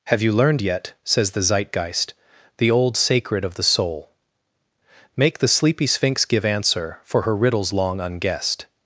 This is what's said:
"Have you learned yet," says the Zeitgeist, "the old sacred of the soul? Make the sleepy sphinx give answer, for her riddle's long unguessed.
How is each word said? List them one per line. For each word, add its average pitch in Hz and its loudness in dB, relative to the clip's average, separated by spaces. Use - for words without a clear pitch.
"Have 110 2
you 110 2
learned 131 2
yet," 92 -4
says 107 0
the 104 -4
Zeitgeist, 95 -2
"the 117 2
old 123 2
sacred 107 0
of 92 -6
the 95 -6
soul? 85 -2
Make 151 2
the 127 2
sleepy 156 2
sphinx 135 0
give 113 0
answer, 101 -2
for 113 0
her 107 0
riddle's 101 0
long 95 0
unguessed. 87 -4